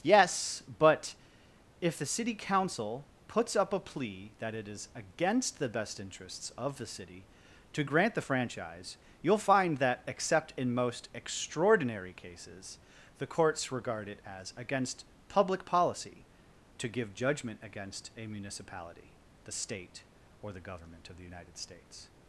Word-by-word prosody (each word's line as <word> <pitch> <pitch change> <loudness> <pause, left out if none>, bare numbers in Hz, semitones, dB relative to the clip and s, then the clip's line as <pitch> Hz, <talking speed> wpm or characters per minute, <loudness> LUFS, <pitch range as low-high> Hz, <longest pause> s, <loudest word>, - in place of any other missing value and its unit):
"Yes, 195 -4 +7
but 155 +4 +5 0.6
if 170 -2 0
the 150 - -3
city 235 - 0
council 185 - -1 0.2
puts 225 +2 +1
up 195 -2 +3
a 195 - +1
plea 105 - -9
that 110 0 -5
it 110 -2 -8
is 105 0 -10
against 175 - 0
the 140 -4 -1
best 105 -2 -5
interests 95 -2 -9
of 140 +3 -5
the 115 - -9
city 95 -1 -12 0.5
to 150 - 0
grant 165 +11 +4
the - - 0
franchise, 130 -4 -4 0.2
you'll 205 +8 +5
find 195 -7 +6
that 125 -2 +2
except 155 -1 +1
in 125 -3 0
most 125 0 -1
extraordinary 125 - +2
cases, 90 +3 -15 0.4
the - - -6
courts 155 -3 +2
regard 110 -4 -4
it 105 - -13
as 95 -1 -11
against 130 +1 -3 0.2
public 190 -2 +3
policy 175 -1 +1 0.5
to - - -3
give 115 -5 -5
judgment 125 0 -2
against 100 -2 -10
a 110 -1 -11
municipality, 100 -2 -12 0.3
the - - -16
State - - -6 0.4
or 105 - -10
the 95 -2 -14
Government 85 -1 -15
of 90 - -18
the 90 - -17
United 85 -2 -17
States. - - -13
125 Hz, 150 wpm, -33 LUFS, 100-165 Hz, 0.6 s, Yes